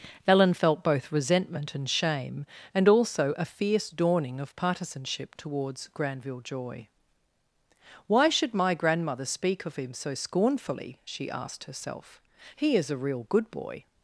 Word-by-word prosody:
Ellen 190 -1 +7
felt 165 -2 +2
both 150 -7 +1
resentment 150 0 0
and 135 -2 -5
shame, 145 -2 0 0.3
and 190 +1 +3
also 205 -10 +5
a 175 - -2
fierce 205 +4 -1
dawning 170 -6 0
of 140 -1 -9
partisanship 175 -7 -4
towards 140 -3 -7
Granville 135 -3 -6
Joy. 125 -2 -9 1.2
"Why 250 +9 +6
should 315 -4 +2
my 185 -2 +2
grandmother 160 -4 0
speak 185 +8 -2
of 165 -4 -8
him 130 -3 -7
so 140 +3 -6
scornfully?" 225 - -2
she - - -8
asked - - -8
herself. - - -11 0.3
"He 295 -6 +3
is 165 -7 -1
a 145 - -3
real 130 -2 -4
good 210 - +1
boy." - - -10
160 Hz, 145 wpm, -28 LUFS, 135-190 Hz, 1.2 s, Ellen